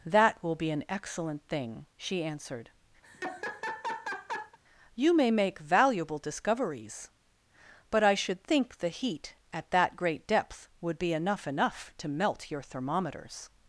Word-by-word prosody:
"That 215 Hz, +6 st, +6 dB
will 165 Hz, -1 st, -1 dB
be 160 Hz, -1 st, -2 dB
an 150 Hz, -2 st, -2 dB
excellent 165 Hz, -6 st, -5 dB
thing," 135 Hz, -6 st, -5 dB
she 185 Hz, -4 st, -3 dB
answered; 145 Hz, -6 st, -8 dB, 2.2 s
"you 305 Hz, +8 st, +5 dB
may 265 Hz, -8 st, +6 dB
make 195 Hz, -6 st, +2 dB
valuable 160 Hz, -, +4 dB
discoveries; 150 Hz, -, -3 dB, 0.8 s
but 220 Hz, -1 st, +5 dB
I 200 Hz, -1 st, +9 dB
should 195 Hz, -1 st, -2 dB
think 285 Hz, -7 st, +2 dB
the 175 Hz, -, -1 dB
heat 170 Hz, -, -5 dB, 0.2 s
at 160 Hz, +1 st, -8 dB
that 180 Hz, -1 st, +5 dB
great 170 Hz, -2 st, -2 dB
depth 215 Hz, -1 st, 0 dB
would 170 Hz, -2 st, -3 dB
be 175 Hz, -2 st, 0 dB
enough 185 Hz, +3 st, -1 dB
enough 145 Hz, +1 st, -1 dB
to 160 Hz, -, -7 dB
melt 175 Hz, +5 st, -1 dB
your 145 Hz, -2 st, -5 dB
thermometers." 145 Hz, +5 st, -5 dB
170 Hz, 135 wpm, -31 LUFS, 150-205 Hz, 2.2 s, I